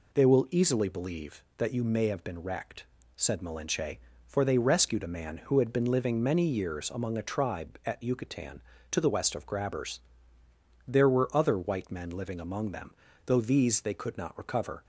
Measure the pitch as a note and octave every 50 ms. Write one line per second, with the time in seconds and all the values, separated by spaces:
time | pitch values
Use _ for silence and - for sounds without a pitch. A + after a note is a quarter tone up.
0 | _ _ _ C#3+ C3+ C3 C3 C3 - - - F3 F#3 - C#3 A2 G#2 F#2 F2 F#2+
1 | F2 F#2 F2 D#2+ D2+ C#2+ - - _ _ _ - A#2+ A2 C3 B2 A#2 A2+ A2 A2+
2 | A2+ G#2+ G2+ F#2 - F#2+ F2 E2+ D#2+ F#2 F#2 - - _ - - - _ _ _
3 | - _ _ - - - A2 E2+ F#2 E2+ D#2+ D#2 D#2 D#2 - - D#2+ D2 C#2 -
4 | - - - - - - - C#3+ C3+ C3+ C3 B2 A#2 B2+ D#3 F#3 - - A#2 G#2
5 | - F2 F2 E2+ D#2+ D#2 D#2+ D2+ - - C#3 C#3 B2 A#2 A#2+ B2+ A#2+ B2 B2+ B2+
6 | A#2+ - A#2+ A2+ A#2 C3+ D#3 F3 F3 E3 C3 G#2+ F#2 E2+ D#2 D2+ - - - A#2
7 | A#2+ A2+ A2+ A2 G2+ - - - C#3+ B2 G2+ E2+ D#2+ - - - _ B2 A2+ -
8 | A#2+ A#2+ B2+ - - - - - D#2 C#2 C#2 - - - - - - _ - F3
9 | D#3+ C#3+ G#2 F#2+ - - - E2 - - G#2 G2 G2+ G2 - D2+ B1+ - - -
10 | _ _ - - _ - _ - - _ _ _ _ _ _ _ _ - B2 C3+
11 | C#3 C3+ B2+ B2+ B2+ - - D3 D#3 D3+ A2+ F#2 F2 G2+ G2 F#2+ - - F#2+ F2
12 | F2 F2 F2 F#2+ F#2+ F#2 F#2 E2+ E2 E2+ F#2 G2+ A2 G#2 F2 D#2+ F#2 - - _
13 | _ - - _ _ - B2+ B2 A2 A2+ C3+ C#3+ B2+ A#2+ A2+ - _ G#2+ G2 -
14 | - A#2+ A2 - F2 D#2+ - - - - - A#2+ G2+ - C#2+ C#2+ _